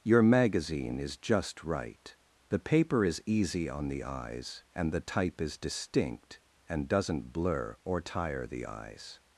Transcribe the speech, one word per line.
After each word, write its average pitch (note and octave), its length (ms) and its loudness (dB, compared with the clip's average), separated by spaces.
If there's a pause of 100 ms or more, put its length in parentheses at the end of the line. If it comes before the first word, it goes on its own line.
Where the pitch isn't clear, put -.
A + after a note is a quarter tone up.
Your A2+ 200 8
magazine E2 760 4
is C#2+ 160 -6
just - 480 -2
right. C#2 520 -6 (340)
The G2+ 80 0
paper D3+ 480 2
is E2+ 220 0
easy F#2 420 0
on C#2+ 180 -4
the C#2 160 -4
eyes B1 600 -10 (100)
and E2 180 0
the E2+ 80 0
type F#2 400 -2
is D2+ 200 -6
distinct - 800 -4 (300)
and D2 180 -2
doesn't D#2 460 0
blur D2+ 500 -2
or F2+ 160 -2
tire D#2 460 -4
the A#1+ 180 -8
eyes. A1 560 -14 (200)